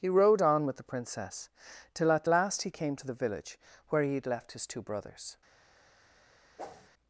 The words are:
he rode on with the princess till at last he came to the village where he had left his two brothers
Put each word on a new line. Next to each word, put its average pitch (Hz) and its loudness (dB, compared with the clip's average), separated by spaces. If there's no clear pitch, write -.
he 185 -2
rode 196 6
on 151 4
with 131 -4
the 135 -18
princess - -10
till 160 2
at 156 2
last 175 2
he 196 -8
came 143 -4
to 131 -16
the 123 -8
village 104 -4
where 151 2
he 139 -2
had 135 -4
left 120 -6
his 120 -12
two - -10
brothers - -12